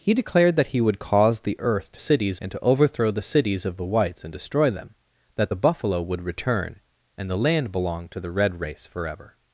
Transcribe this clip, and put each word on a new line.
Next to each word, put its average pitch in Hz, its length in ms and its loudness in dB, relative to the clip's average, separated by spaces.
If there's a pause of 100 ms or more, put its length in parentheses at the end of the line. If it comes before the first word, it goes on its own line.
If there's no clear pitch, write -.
He 214 120 4
declared 175 400 4
that 147 180 0
he 123 80 2
would 107 160 4
cause 110 440 4
the - 180 -2
earth 107 320 -2
to - 100 -14
cities 104 440 0
and 98 100 -8
to - 80 -10
overthrow 131 500 2
the 104 120 -2
cities 101 440 0
of 90 120 -4
the 92 80 -6
whites 95 400 -2
and 82 80 -10
destroy 143 360 0
them, - 260 -8 (400)
that 107 160 -2
the 98 140 -4
buffalo 110 380 0
would 87 220 -4
return, 90 580 -4 (380)
and 95 100 -8
the 95 160 0
land 147 260 0
belong 85 380 -4
to 95 120 -8
the 87 100 -8
red 95 280 0
race 78 280 -8
forever! - 500 -10 (160)